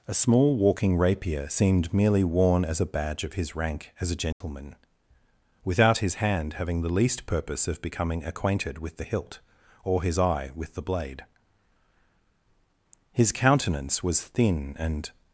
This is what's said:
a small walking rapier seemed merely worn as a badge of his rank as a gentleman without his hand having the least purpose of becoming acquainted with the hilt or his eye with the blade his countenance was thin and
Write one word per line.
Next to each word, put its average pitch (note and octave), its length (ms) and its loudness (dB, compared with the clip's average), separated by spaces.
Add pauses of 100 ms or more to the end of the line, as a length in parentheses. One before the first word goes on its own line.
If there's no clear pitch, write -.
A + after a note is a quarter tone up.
a G#2 60 -6
small B2+ 440 4
walking G2 400 4
rapier E2+ 500 0
seemed F#2 460 2
merely G2+ 300 4
worn F2+ 420 4
as D#2+ 160 -4
a F#2 40 2
badge D2+ 380 -6
of D#2+ 100 -8
his E2+ 220 -6
rank D#2+ 360 -6 (100)
as F2 80 -2
a F2 60 -2
gentleman C#2+ 600 -8 (880)
without A2 360 4
his F#2 160 -2
hand F2 380 -2
having E2+ 280 -4
the E2+ 120 -2
least A#2 320 0
purpose D2+ 420 -4
of E2 140 -6
becoming E2 440 -4
acquainted E2+ 540 -4
with D#2+ 180 -10
the - 60 -10
hilt - 360 -6 (440)
or F#2 180 0
his E2+ 160 -2
eye D#2 380 0
with D#2 180 -10
the - 80 -10
blade D2 420 -8 (1900)
his A#2 200 2
countenance F2+ 720 0
was F2 200 0
thin D#2+ 560 0
and D#2+ 320 -4 (240)